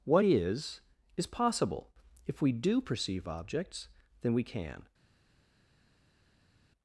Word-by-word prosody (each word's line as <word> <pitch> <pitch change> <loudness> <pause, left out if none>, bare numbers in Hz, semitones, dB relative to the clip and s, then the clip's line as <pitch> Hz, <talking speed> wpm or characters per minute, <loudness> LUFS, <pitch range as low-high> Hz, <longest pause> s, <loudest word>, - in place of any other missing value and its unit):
What 195 +4 +7
is, 130 - +3 0.4
is 180 - 0
possible. 240 -2 0 0.3
If - - -6
we 140 -3 +5
do 190 - +3
perceive 100 - -3
objects, 85 -6 -5 0.3
then 120 - +1
we 120 0 +3
can. 80 - -9
120 Hz, 105 wpm, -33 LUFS, -, 0.4 s, What